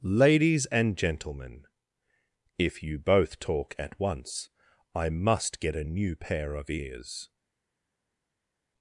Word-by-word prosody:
"Ladies 145 +8 +6
and 115 -4 +2
gentlemen! 75 -7 -4 0.9
If - - -1
you 75 -1 -6
both 95 +4 +4
talk - - -4
at - - -9
once, 95 -11 -4 0.4
I 80 -1 -1
must 95 +7 +1
get 80 - -2
a 80 - -4
new 85 +3 -3
pair 75 -2 -5
of 75 -1 -9
ears! 65 -3 -8
85 Hz, 115 wpm, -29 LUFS, 75-105 Hz, 0.9 s, Ladies